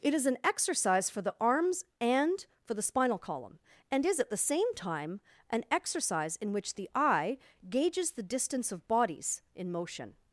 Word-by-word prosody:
It 290 +2 +3
is 295 -4 +2
an 260 -2 +2
exercise 235 - +3
for 205 - -5
the 200 0 -3
arms 325 - +3
and 275 +11 +2 0.2
for 230 - -3
the 215 - -5
spinal 245 0 +2
column, 165 - -9 0.3
and 270 +2 +2
is 390 0 +3
at 245 - 0
the 210 - -2
same 375 - +3
time 170 - -6 0.3
an 230 0 0
exercise 180 - 0
in 210 +2 -4
which 205 -2 -3
the 195 -2 -10
eye 270 -2 +3 0.3
gauges 335 - +1
the 235 - -9
distance 255 +2 -1
of 180 -5 -10
bodies 230 +1 +1
in 180 -1 -7
motion. 170 -1 -7
240 Hz, 180 wpm, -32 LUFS, 195-295 Hz, 0.3 s, It